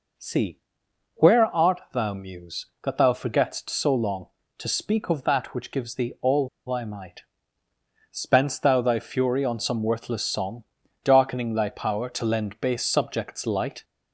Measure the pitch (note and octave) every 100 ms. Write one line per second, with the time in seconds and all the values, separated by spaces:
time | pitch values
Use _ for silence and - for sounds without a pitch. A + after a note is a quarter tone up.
0 | _ _ - D3 G2+ - _ _ _ _
1 | _ - E3 A#3+ A3 E3+ E3+ F3+ - C3
2 | G#2+ G2 F#2+ F2+ F2 - - _ - -
3 | C3 A#2+ B2+ C#3+ B2+ - - - D3+ C3
4 | A2 F#2+ F#2 _ _ _ - - - A3
5 | - D3+ D3+ C3+ - B2 - C3+ A#2 -
6 | A#2+ - B2+ C#3+ C3 _ - B2 A2+ G#2
7 | F#2 - _ _ _ _ _ _ _ _
8 | _ - - C3 C#3+ - C#3+ C3 A#2+ A#2
9 | - C3 B2+ C3 C3+ A2+ - A#2+ G#2+ A2+
10 | - A2 - - F#2+ A#2+ - _ _ _
11 | - C3 B2+ C3 A#2 A2 G#2 - A2 G#2
12 | B2 - A2+ A2+ G#2 - E3+ E3 - D3
13 | B2 A#2 G#2 - B2 G2 B2 - _ _
14 | _